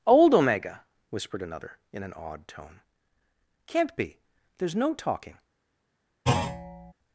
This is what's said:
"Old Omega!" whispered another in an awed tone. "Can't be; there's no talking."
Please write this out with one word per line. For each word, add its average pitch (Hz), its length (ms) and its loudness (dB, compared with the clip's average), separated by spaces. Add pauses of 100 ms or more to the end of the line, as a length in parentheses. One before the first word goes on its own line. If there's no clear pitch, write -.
"Old 285 260 8
Omega!" 107 500 2 (280)
whispered 101 320 -8
another 82 360 -12 (140)
in 98 120 -12
an 95 100 -12
awed 78 360 -14
tone. 76 340 -20 (840)
"Can't 330 300 -2
be; - 240 -8 (380)
there's 175 180 -4
no 285 180 0
talking." - 440 -8 (1800)